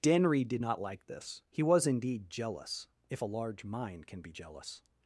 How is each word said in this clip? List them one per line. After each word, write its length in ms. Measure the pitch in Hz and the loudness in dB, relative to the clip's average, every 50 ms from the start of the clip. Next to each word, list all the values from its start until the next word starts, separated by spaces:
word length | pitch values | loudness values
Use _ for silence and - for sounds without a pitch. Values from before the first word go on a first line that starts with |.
Denry 420 | - 151 165 175 180 170 151 139 123 | 6 6 6 6 6 6 4 4 2
did 200 | 113 123 113 | 2 0 -2
not 200 | 117 117 113 90 | 0 0 -2 -2
like 280 | 98 98 98 - _ - | -2 -6 -6 -8 _ -14
this. 340 | - - - - - - _ _ | -12 -12 -12 -14 -14 -14 _ _
He 120 | _ - | _ 0
was 220 | 156 156 175 175 160 | 6 6 6 6 6
indeed 460 | 147 127 120 113 127 123 110 98 90 | 4 2 2 0 -2 -4 -4 -6 -8
jealous, 560 | - - 113 117 98 73 65 - - - - _ _ _ _ _ | -8 -6 -4 -4 -6 -6 -8 -10 -10 -12 -12 _ _ _ _ _
if 100 | 135 - | -6 -4
a 60 | 120 | -4
large 380 | 101 104 113 113 113 107 - - | -4 -2 -4 -4 -4 -6 -8 -8
mind 420 | 101 107 120 127 101 90 82 76 | -8 -6 -6 -6 -6 -8 -12 -14
can 160 | - - 92 | -14 -14 -12
be 100 | 78 85 | -12 -12
jealous. 520 | 78 - 85 80 78 71 - - - - _ _ _ _ _ | -14 -14 -14 -14 -14 -14 -14 -14 -16 -16 _ _ _ _ _